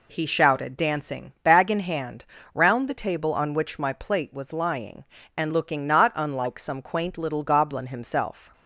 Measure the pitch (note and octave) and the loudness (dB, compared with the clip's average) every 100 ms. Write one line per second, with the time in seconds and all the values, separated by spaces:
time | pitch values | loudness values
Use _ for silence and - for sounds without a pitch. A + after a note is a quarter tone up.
0 | _ - D#3 - D3+ C3 C3 C3 D#3+ D3 | _ -6 -4 4 6 6 -4 -4 -2 -2
1 | - C3 C3+ _ D#3+ E3+ F#3+ G#3 F3+ D#3 | -6 -10 -12 _ 6 6 6 0 -2 -4
2 | B2 A2+ - - - - F3 A#3 C4+ C#4 | -6 -12 -18 -20 -12 4 4 4 -2 -4
3 | G#3+ E3+ D#3 B2 D3 D3 D3+ - C#3+ C3+ | -4 -2 -2 -2 -2 -2 -4 -4 -4 -6
4 | - G3 C#3+ C#3 C3+ D#3+ E3+ C#3 G#2 - | -4 -4 -2 -10 -8 -4 -2 -4 -8 -16
5 | - - - - D#3 D#3+ D#3 D3+ C#3+ D#3 | -20 -20 -14 -6 0 0 -2 -6 2 4
6 | A#3 - D3+ C3+ B2+ - - C3+ - E3+ | 4 2 -4 -2 -4 -6 -8 -8 -4 -4
7 | F3 F3 D#3+ D3+ D3 D3 D3+ C3+ B2+ B2 | -4 -6 -4 -4 2 2 2 -4 -8 -8
8 | A#2 C#3+ A#2 - - _ | -4 -2 -4 -8 -20 _